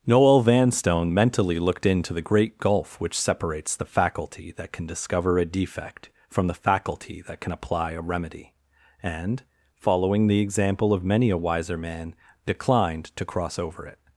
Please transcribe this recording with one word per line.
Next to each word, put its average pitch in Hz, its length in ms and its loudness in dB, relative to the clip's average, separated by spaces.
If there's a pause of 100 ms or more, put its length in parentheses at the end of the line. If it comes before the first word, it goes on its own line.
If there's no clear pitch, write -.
Noel 135 340 8
Vanstone 113 720 4
mentally 98 460 2
looked 87 260 0
into 92 260 2
the 85 120 -4
great 107 340 2
gulf 98 420 -2
which 104 200 -6
separates 80 560 -4
the - 100 -8
faculty - 680 -4
that - 180 -12
can 85 160 -8
discover 90 500 -2
a 87 80 2
defect, 87 640 -8 (180)
from 92 200 0
the 87 80 -2
faculty 82 720 -2
that - 180 -14
can 95 100 -6
apply 82 400 -4
a 82 100 -8
remedy, 82 520 -6 (500)
and, 90 400 -6 (300)
following 98 540 2
the 101 120 4
example 101 540 0
of 92 100 -2
many 110 260 2
a 90 80 2
wiser 85 400 -4
man, 82 360 -10 (320)
declined 90 600 0 (100)
to 92 100 -6
cross 85 320 -6
over 80 300 -8
it. - 100 -20 (180)